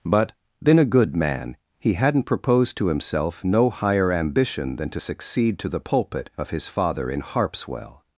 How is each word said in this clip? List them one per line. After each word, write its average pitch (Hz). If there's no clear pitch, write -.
But, 104
been 160
a 151
good 107
man, 65
he 110
hadn't 131
proposed 123
to 101
himself 80
no 110
higher 101
ambition 78
than 73
to -
succeed -
to 92
the 80
pulpit 98
of 76
his 80
father 73
in 71
Harpswell. 62